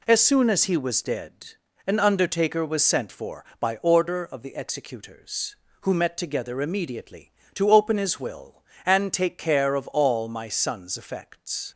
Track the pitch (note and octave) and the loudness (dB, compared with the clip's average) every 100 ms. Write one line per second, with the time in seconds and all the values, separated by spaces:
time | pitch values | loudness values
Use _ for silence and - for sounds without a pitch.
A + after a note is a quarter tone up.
0 | - A3+ - C#4 A#3+ G3 - E3 B2+ A2+ | 4 4 6 4 4 2 2 0 0 -4
1 | - A2 D#2+ _ - - _ _ - G#3 | -4 -6 -6 _ -20 -20 _ _ -4 2
2 | G#3 F#3+ F3 E3 D#3+ E3 D#3 D#3 - D3+ | 2 2 0 2 0 0 -2 0 0 0
3 | G#2 - G#2+ D2 - - A#2 A2+ E3+ E3+ | -2 -8 -8 -8 -16 -4 -4 0 4 4
4 | E3+ F3+ E3+ B2 B2+ C#3+ C3 - - A#2 | 4 -4 -6 -10 -10 -10 -8 -10 -10 -14
5 | - D#2 - - - - _ _ F#3+ F3 | -14 -20 -12 -10 -10 -12 _ _ -2 0
6 | E3+ E3+ D#3 C3+ A#2+ B2+ D3 G3+ D#3 A#2 | 0 -4 -4 -4 -4 -6 -4 -4 -6 -8
7 | - F2 - _ _ - G3+ G#3+ G#3+ G#3+ | -12 -20 -20 _ _ -2 6 6 6 0
8 | G3 - B2 D#2 C2+ _ _ - - F#3+ | 0 -4 -6 -8 -16 _ _ -6 2 2
9 | G3 - F#3 F3 E3 C#3+ C#3 C#3 B2+ D3+ | 2 0 -2 -2 0 2 2 0 -2 2
10 | C#3+ A#2 A2+ A2+ A2+ - - A2 F2+ A#2 | 2 2 -2 -6 -6 -2 -2 -4 -8 -12
11 | - G#2+ - - - - - | -10 -12 -12 -20 -12 -10 -10